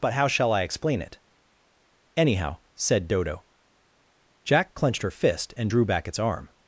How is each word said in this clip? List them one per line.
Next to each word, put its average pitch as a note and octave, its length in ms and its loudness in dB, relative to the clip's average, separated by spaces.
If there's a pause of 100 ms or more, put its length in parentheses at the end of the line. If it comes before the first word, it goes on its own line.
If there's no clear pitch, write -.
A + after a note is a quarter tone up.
But A#2 120 0
how C#3 140 2
shall B2+ 240 2
I G2+ 120 2
explain A#2+ 380 -4
it?" - 180 -14 (960)
"Anyhow," F#2+ 400 2 (180)
said G2 320 0
Dodo. F2 380 -2 (960)
Jack E3 300 2
clenched - 300 0
her F#2+ 80 -2
fist - 440 0
and A2 160 -2
drew A#2+ 160 4
back F#2 240 -2
its - 100 -8
arm. F2+ 300 -4 (200)